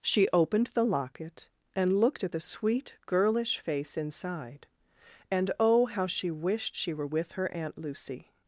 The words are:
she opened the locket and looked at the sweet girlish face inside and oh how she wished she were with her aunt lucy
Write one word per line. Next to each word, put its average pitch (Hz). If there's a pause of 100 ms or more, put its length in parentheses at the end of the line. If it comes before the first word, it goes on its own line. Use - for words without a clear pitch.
she -
opened 208
the 226
locket 160 (260)
and 190
looked 233
at 180
the 165
sweet - (100)
girlish 220
face 147
inside 151 (640)
and 190
oh 226
how 214
she 180
wished 175
she -
were 147
with 156
her 185
aunt 160
lucy 147 (160)